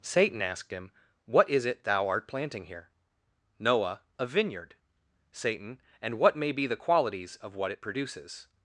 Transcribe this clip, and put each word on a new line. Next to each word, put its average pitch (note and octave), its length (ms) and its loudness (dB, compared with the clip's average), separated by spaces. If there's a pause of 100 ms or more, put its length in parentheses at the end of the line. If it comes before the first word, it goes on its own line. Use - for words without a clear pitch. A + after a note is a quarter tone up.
Satan C#3+ 400 2
asked F#2 300 -4
him: F#2 220 -10 (340)
"What C#3+ 240 4
is C3+ 160 2
it B2 180 -4
thou G2+ 240 2
art F#2+ 180 -2
planting C3+ 400 -8
here?" F2 240 -14 (680)
Noah: G#2+ 440 2 (160)
"A C3 80 -2
vineyard." B2 500 -4 (560)
Satan: A2 480 -4 (200)
"And A2+ 180 -4
what D#3+ 180 4
may D3 160 -2
be C#3 140 -2
the A#2 100 -2
qualities G#2+ 600 0
of G2+ 200 -14
what F#2+ 160 -2
it G2+ 100 -8
produces?" G#2 680 -8 (160)